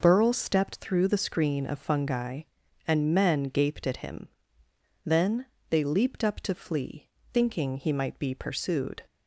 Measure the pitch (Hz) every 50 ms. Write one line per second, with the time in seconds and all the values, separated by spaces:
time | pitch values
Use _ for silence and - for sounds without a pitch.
0 | - 175 180 202 220 233 247 - - - - 190 196 - - - - - 190 175
1 | 185 190 208 185 - - - 170 156 147 143 139 139 - 143 - - - 151 143
2 | 143 139 135 123 123 123 127 143 - _ _ _ _ _ _ _ _ - 160 151
3 | 151 151 165 185 202 180 156 143 139 135 - 143 143 143 147 - - 135 127 -
4 | - - - - - - _ _ _ _ _ _ _ _ _ _ _ _ _ _
5 | _ - 160 165 180 202 220 240 262 _ _ _ _ _ - 156 147 143 151 190
6 | 240 262 - - - 214 208 - - - 180 - - - 160 147 127 - - 147
7 | _ _ _ _ _ - - 240 240 233 - 175 143 135 131 139 - 160 143 139
8 | 135 131 - _ 147 131 131 - - 123 - - - - 170 143 127 - - -
9 | - _ _ _ _